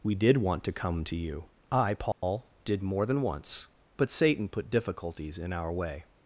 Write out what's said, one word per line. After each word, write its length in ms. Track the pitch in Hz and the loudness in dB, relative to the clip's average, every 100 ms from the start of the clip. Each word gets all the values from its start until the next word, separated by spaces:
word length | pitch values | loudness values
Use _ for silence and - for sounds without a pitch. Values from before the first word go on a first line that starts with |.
We 120 | 107 | 0
did 220 | 98 110 135 | 4 6 6
want 260 | 95 85 | 4 0
to 80 | - | -2
come 320 | - 90 85 | -2 -2 0
to 100 | 80 | -2
you 300 | 85 82 73 - _ _ | -4 -4 -6 -10 _ _
I, 220 | 127 104 | 0 2
Paul, 580 | 104 - - 92 107 - _ | -2 -4 -2 -2 -2 -6 _
did 180 | - 101 | -2 0
more 240 | 95 95 110 | 0 0 2
than 160 | 139 | 2
once, 440 | 123 73 - - - _ _ - | 0 -2 -6 -10 -10 _ _ -2
but 140 | 139 | 0
Satan 380 | - 160 147 104 | 4 4 4 -2
put 220 | 110 - | -4 0
difficulties 680 | 117 104 90 85 82 78 82 | 0 0 -6 -8 -6 -8 -6
in 160 | 87 | -4
our 200 | 87 82 | -4 -2
way. 320 | 87 85 73 - _ | -2 -4 -6 -14 _